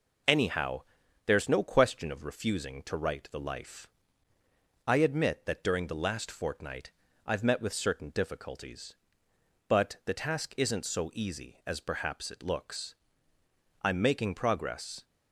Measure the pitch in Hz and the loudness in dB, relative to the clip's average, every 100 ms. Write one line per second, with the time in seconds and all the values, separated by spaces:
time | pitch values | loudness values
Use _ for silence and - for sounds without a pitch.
0 | _ _ - 151 104 - 67 65 - _ | _ _ 2 4 4 0 -2 -4 -10 _
1 | _ _ - 104 - 170 - - 123 - | _ _ 4 4 6 2 4 6 6 2
2 | 78 71 73 - 113 95 71 67 - 82 | -8 -6 -8 -4 -2 -2 -4 -10 -6 -2
3 | 78 71 - 73 71 65 - - - _ | -2 -2 -8 -8 -6 -6 -10 -18 -20 _
4 | _ _ _ _ _ _ _ _ - 135 | _ _ _ _ _ _ _ _ 0 4
5 | 156 147 139 - - 80 101 90 85 80 | 4 4 2 0 -4 -2 0 0 0 -2
6 | 90 110 - - 80 73 73 65 - _ | -2 -2 -8 -4 -4 -4 -10 -10 -12 _
7 | _ _ - 104 120 123 110 - 104 87 | _ _ -4 2 2 2 0 0 0 -2
8 | 76 98 90 71 - 64 65 58 - - | -4 -2 -2 -4 -10 -10 -12 -14 -18 -18
9 | _ _ _ _ _ _ _ 107 101 - | _ _ _ _ _ _ _ 4 4 -4
10 | - 98 147 160 - - 131 107 - - | -6 -4 -4 -4 -4 -2 0 0 -2 -2
11 | 82 - 104 73 62 - - 85 - 80 | -4 -2 -4 -4 -12 -12 -6 -6 -4 -4
12 | - 76 - - 87 78 - - - - | -4 -6 -12 -8 -2 -4 -4 -10 -10 -14
13 | _ _ _ _ _ _ _ _ 98 92 | _ _ _ _ _ _ _ _ 0 4
14 | 120 143 107 87 120 104 73 62 - - | 4 4 -2 0 0 2 -2 -6 -10 -12
15 | _ _ _ | _ _ _